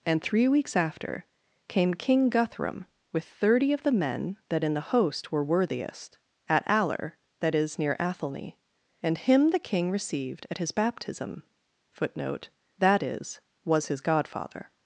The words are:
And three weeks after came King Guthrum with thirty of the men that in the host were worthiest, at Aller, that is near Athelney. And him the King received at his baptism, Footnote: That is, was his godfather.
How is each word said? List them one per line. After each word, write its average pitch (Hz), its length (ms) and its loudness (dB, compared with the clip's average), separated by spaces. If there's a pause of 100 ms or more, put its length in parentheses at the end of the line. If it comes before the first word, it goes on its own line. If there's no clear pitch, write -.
And 160 160 0
three 233 260 2
weeks 277 280 0
after - 500 -2 (420)
came 180 260 2
King 262 360 2
Guthrum - 560 -2 (260)
with 165 120 -2
thirty 247 480 2
of 285 120 -2
the 285 80 2
men 151 460 0 (120)
that 160 140 2
in 151 100 2
the 147 160 -4
host - 420 0
were 147 120 0
worthiest, 147 760 -2 (320)
at 160 200 2
Aller, 180 480 0 (220)
that 160 140 0
is 156 240 0
near 147 220 0
Athelney. - 580 -6 (460)
And 165 140 0
him 277 340 4
the 349 80 0
King 180 320 -2
received 139 580 -6
at 175 80 -6
his 170 140 -4
baptism, - 720 -6 (480)
Footnote: 143 580 -6 (300)
That 190 240 4
is, - 380 -8 (220)
was 156 240 2
his 139 140 -4
godfather. - 720 -4 (140)